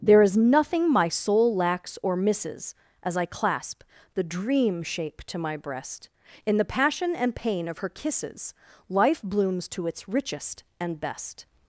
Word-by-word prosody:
There 210 -1 +10
is 200 -1 +4
nothing 300 +8 +5
my 170 -11 +5
soul 220 +6 +4
lacks 180 0 -1
or 185 -2 0
misses 205 +3 -1 0.3
As 180 -1 -2
I 180 -1 +1
clasp 170 - -2 0.3
the 190 - 0
dream 195 +3 0
shape 165 -2 -6
to - - -7
my 155 -2 -4
breast; 140 -3 -9 0.4
In 210 -1 +3
the 215 - +3
passion 300 - +1
and 245 -7 -1
pain 190 -7 -3
of 165 - -8
her 190 - -4
kisses 305 - -3 0.3
Life 200 - +3
blooms 190 -3 -1
to 180 - -5
its 165 +4 -6
richest 265 +8 -3 0.2
and 170 -3 -5
best. - - -6
195 Hz, 165 wpm, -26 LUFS, 175-235 Hz, 0.4 s, There